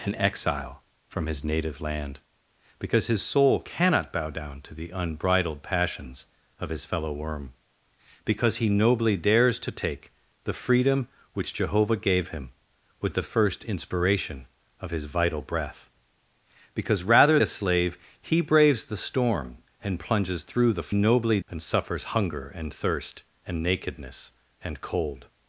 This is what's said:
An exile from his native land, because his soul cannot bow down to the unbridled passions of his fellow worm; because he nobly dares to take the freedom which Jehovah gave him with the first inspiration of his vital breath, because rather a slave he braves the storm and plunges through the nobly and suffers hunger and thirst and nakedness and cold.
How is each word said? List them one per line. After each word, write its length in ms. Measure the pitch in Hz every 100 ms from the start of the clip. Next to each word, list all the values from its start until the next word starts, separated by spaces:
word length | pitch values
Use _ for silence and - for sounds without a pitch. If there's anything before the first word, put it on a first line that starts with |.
An 120 | 101
exile 640 | - 98 - - 71 65 - _ _
from 220 | _ 92 80
his 160 | 76
native 360 | 76 80 78 73
land, 420 | 78 76 71 67 _ _ _ _ _ _
because 260 | 98 117
his 160 | - 110
soul 380 | - 143 139 101
cannot 520 | - - 180 131 80
bow 200 | 85 78
down 300 | 78 76 71
to 120 | -
the 160 | 78 82
unbridled 720 | 92 87 76 92 92 82 71
passions 640 | - 90 87 - 67 - - _ _ _
of 100 | 82
his 160 | 76
fellow 280 | - 85 78
worm; 400 | 73 78 76 69 - _ _ _ _ _ -
because 300 | - 107 117
he 120 | - 110
nobly 480 | 101 110 120 113
dares 440 | 95 101 110 123 110
to 100 | -
take 420 | - 87 71 - _ _ _
the 140 | - 95
freedom 500 | - 123 127 135 123 _ _
which 200 | 101 90
Jehovah 460 | - 92 104 107 110
gave 320 | 98 92 85
him 220 | 78 67 _ _ _ _ _
with 120 | 98
the 140 | - 87
first 380 | 113 104 - -
inspiration 800 | 92 - 90 90 101 - 69 64 _ _ _
of 100 | 85
his 140 | 85
vital 380 | 73 85 85 78
breath, 480 | 73 82 73 - - _ _ _ _ _ _ _ -
because 300 | - 101 101
rather 340 | 92 117 143 156
a 60 | 104
slave 520 | - 95 87 87 - - _
he 220 | - 170
braves 420 | 151 156 151 123
the 140 | - 104
storm 640 | - 135 123 90 65 58 _ _
and 160 | 101 90
plunges 460 | - 107 92 87
through 300 | - 123 120
the 160 | 101 -
nobly 480 | 101 104 123 113 104 -
and 140 | 85
suffers 560 | - 101 - 85 - 113
hunger 320 | 95 73 67 80
and 180 | 78
thirst 480 | - 95 78 - - _ _ -
and 160 | 85
nakedness 680 | 85 92 - 73 65 - - _ _ _
and 180 | 87 76
cold. 460 | - 90 78 67 - _